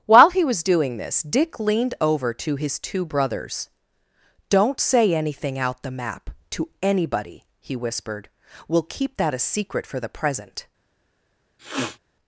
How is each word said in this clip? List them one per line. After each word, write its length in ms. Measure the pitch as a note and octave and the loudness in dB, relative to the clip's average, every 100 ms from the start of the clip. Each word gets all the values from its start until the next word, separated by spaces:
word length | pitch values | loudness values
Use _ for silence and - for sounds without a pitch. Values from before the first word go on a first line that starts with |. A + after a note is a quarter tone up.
While 260 | - A3 E4 | 10 10 10
he 120 | F4 | 6
was 200 | D#4 G3+ | 0 0
doing 340 | G3 E3+ C#3 A#2 | 2 2 2 -4
this 240 | D#2+ - | -6 -6
Dick 360 | D3+ A3+ D#4+ - | 0 0 0 -2
leaned 340 | G#3+ G#3+ B3 - | 0 0 0 0
over 320 | D#3 D#3 B2 | 0 2 -2
to 220 | A2+ - | -4 -4
his 240 | C#3 D3 - | -2 -4 -6
two 260 | - F#3+ | -6 -4
brothers. 640 | E3 D3 C3+ G#2 B1+ - - _ _ _ _ _ _ _ _ | -2 0 0 -2 -6 -10 -12 _ _ _ _ _ _ _ _
"Don't 300 | F#3+ A3 C#4 | 2 4 0
say 340 | - B3 A3 | 0 2 4
anything 440 | D#3+ D#3 C#3+ C#3+ C3+ | 2 -2 -4 -6 -2
out 240 | B2+ B2+ | -4 -4
the 80 | C3 | -8
map 380 | B2+ A#2+ - - - _ | -6 -8 -8 -12 -14 _
to 180 | - D#3+ _ | -6 -6 _
anybody," 640 | G3 G3 D#3+ A2 F#2 E2 _ _ | 0 0 0 -4 -6 -16 _ _
he 160 | - | -10
whispered. 540 | B2+ A#2+ - - G#2 G2+ _ _ - - | -6 -4 -6 -6 -10 -10 _ _ -20 -2
"We'll 160 | E3 | 0
keep 340 | D#3+ - C4+ - | 0 -6 -6 -2
that 160 | E3 | -2
a 60 | B2+ | -2
secret 460 | - - G#3 - | -4 -4 -4 -6
for 140 | - C3 | -6 -8
the 100 | A2+ | -8
present." 580 | - D3+ C3 G2+ - - _ _ _ _ _ _ _ _ _ - - A#2+ - _ _ | -4 -4 -2 -10 -16 -16 _ _ _ _ _ _ _ _ _ -10 -8 -8 -10 _ _